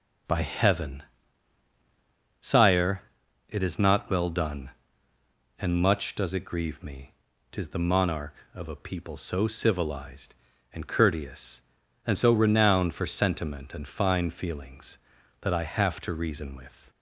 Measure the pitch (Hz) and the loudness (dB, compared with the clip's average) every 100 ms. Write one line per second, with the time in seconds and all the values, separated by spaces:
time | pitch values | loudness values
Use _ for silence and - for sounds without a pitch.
0 | _ _ - 85 80 - 110 85 71 67 | _ _ -2 0 0 2 2 4 -4 -8
1 | - _ _ _ _ _ _ _ _ _ | -16 _ _ _ _ _ _ _ _ _
2 | _ _ _ _ - 127 107 90 90 98 | _ _ _ _ 2 6 6 6 2 -2
3 | - _ _ _ _ 101 92 78 101 101 | -8 _ _ _ _ -2 -2 2 4 4
4 | - 92 87 85 78 73 64 - _ _ | 2 0 0 0 -2 -4 -10 -16 _ _
5 | _ _ _ _ _ - 92 87 90 101 | _ _ _ _ _ -6 -2 2 2 2
6 | - - 92 92 - 85 82 - 82 67 | -2 -4 -2 -4 -4 -4 -4 -6 -12 -12
7 | 67 _ _ _ _ - 82 85 87 92 | -16 _ _ _ _ -8 -6 -2 2 2
8 | 92 78 73 - - 92 78 73 - 90 | 2 -2 -6 -14 -18 -12 -10 -10 -8 -8
9 | - 78 - 95 110 - 113 92 78 71 | -8 -10 -4 -2 -2 2 0 2 -2 -4
10 | 69 67 - - _ _ _ 82 76 - | -10 -16 -18 -20 _ _ _ -10 -6 4
11 | 107 82 69 - - - _ _ _ _ | 4 4 -8 -12 -14 -14 _ _ _ _
12 | - 101 120 113 110 107 107 92 90 - | -2 4 4 6 4 6 6 6 2 -2
13 | 87 - 98 82 80 71 71 80 73 - | -6 0 0 0 -6 -8 -10 -10 -10 -2
14 | 98 92 85 - 87 76 69 65 - - | 0 2 0 -4 -6 -6 -10 -16 -16 -16
15 | _ _ _ _ 98 87 80 - 98 - | _ _ _ _ -2 -2 -2 0 0 0
16 | - 82 82 76 71 65 69 - - _ | -6 -4 -4 -4 -8 -10 -16 -20 -20 _